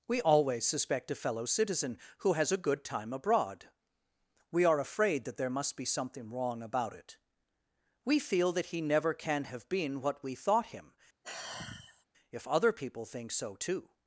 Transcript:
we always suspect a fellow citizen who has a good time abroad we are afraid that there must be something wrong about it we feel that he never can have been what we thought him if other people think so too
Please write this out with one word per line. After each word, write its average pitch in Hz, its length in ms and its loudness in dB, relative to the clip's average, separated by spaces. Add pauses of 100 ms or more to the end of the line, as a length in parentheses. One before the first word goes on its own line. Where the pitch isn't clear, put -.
we 240 140 0
always 143 440 4
suspect - 460 -2
a 139 40 0
fellow 117 300 -4
citizen 151 520 0 (220)
who 190 140 2
has 156 180 2
a 190 60 2
good 143 260 0
time 110 300 -6
abroad 135 560 0 (800)
we 175 140 4
are 160 140 6
afraid 147 460 0
that 120 120 -6
there 131 120 0
must 135 260 -2
be 131 100 -6
something 127 440 -4
wrong 120 320 -2
about 113 320 -2
it - 240 -20 (880)
we 285 140 4
feel 180 340 2
that 170 140 -2
he 170 140 -4
never 151 320 2
can 147 320 -2
have 123 240 -12
been 139 340 -2
what 139 200 -2
we 131 120 -6
thought 214 320 2
him - 280 -16 (1400)
if 117 140 -10
other 170 260 4
people 120 340 -8
think 117 260 -10
so 104 240 -6
too - 360 -4 (160)